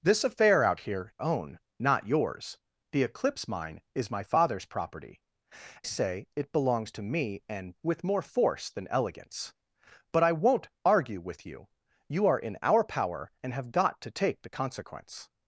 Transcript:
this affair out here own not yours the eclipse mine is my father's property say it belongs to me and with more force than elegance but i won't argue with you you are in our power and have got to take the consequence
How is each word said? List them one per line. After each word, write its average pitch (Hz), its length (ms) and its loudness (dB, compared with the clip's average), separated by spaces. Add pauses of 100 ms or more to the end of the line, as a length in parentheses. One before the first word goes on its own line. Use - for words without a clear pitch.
this 208 200 4
affair 208 400 6
out 92 160 4
here 95 420 -6
own 107 380 -4 (200)
not 131 280 2
yours 117 500 -2 (340)
the 139 120 2
eclipse - 440 -2
mine 82 360 -8 (100)
is 120 160 -4
my 101 140 -6
father's 117 420 2
property - 560 -8 (600)
say 98 540 -4
it 143 180 -6
belongs 123 380 0
to 101 180 -8
me 117 400 -4
and 92 340 -10
with 165 200 -2
more 190 200 -2
force - 480 -2
than 95 180 -10
elegance - 640 -4 (580)
but 165 140 4
i 170 80 4
won't 185 380 2 (160)
argue 131 340 4
with 85 240 -10
you 69 240 -14 (400)
you 185 180 2
are 143 120 4
in 107 240 -6
our 208 200 4
power 90 480 -4 (120)
and 131 100 -6
have 123 200 -8
got 180 280 0
to 117 100 -12
take - 320 -2
the - 80 -14
consequence - 760 -8 (200)